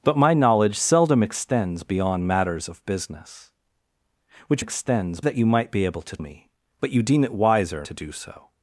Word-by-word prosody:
But 150 +1 +2
my 150 +3 +6
knowledge 110 -7 +3
seldom 160 0 +4
extends 105 -5 -3
beyond 95 -1 -2
matters 90 -3 -1
of 85 +2 -17
business." 95 -3 -9 1.0
"Which - - -1
extends 95 -9 -3
that 150 -1 -1
you 120 -2 +1
might 115 +1 +1
be 100 -2 0
able 85 -3 -5
to - - -13
me, 75 -2 -16 0.3
but - - -3
you 120 - +1
deem 140 +4 +3
it 130 - -2
wiser 100 -8 +1
to - - -12
do 75 -1 -12
so." - - -15
105 Hz, 180 wpm, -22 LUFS, 90-120 Hz, 1.0 s, my